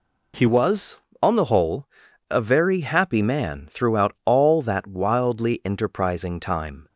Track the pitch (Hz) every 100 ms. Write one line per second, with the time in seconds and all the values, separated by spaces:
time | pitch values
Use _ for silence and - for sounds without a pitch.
0 | _ _ _ - 123 120 143 208 - -
1 | _ _ 170 226 131 104 80 104 - _
2 | _ _ _ - 107 139 180 190 135 160
3 | 185 113 104 143 92 71 76 - 120 110
4 | 101 - - 127 147 160 113 98 98 92
5 | 98 120 123 110 117 120 98 101 107 -
6 | 92 87 92 87 - 85 78 69 71